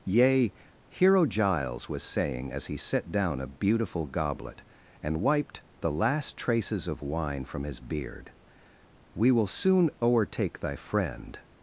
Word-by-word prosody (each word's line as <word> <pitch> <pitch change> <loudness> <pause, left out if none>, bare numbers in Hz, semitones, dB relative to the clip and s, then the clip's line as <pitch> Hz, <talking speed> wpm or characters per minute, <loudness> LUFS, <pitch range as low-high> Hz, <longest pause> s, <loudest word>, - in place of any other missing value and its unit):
"Yea," 125 +3 +5 0.4
Hero 185 -2 +5
Giles 90 - 0
was - - -5
saying 65 -1 -2
as - - -4
he - - -5
set - - -2
down 90 -9 0
a 65 - -4
beautiful 90 +4 -1
goblet 65 - -4 0.4
and 80 +1 -2
wiped 145 - 0 0.2
the 85 - 0
last 140 - 0
traces 115 -3 -1
of - - -5
wine 70 -2 -3
from 70 +2 -6
his 70 -3 -7
beard, 75 -3 -7 0.8
"we 125 +5 +4
will 115 -4 +3
soon 185 - +3
o'ertake 120 -4 +1
thy - - -3
friend. - - -4
100 Hz, 145 wpm, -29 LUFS, -, 0.8 s, Yea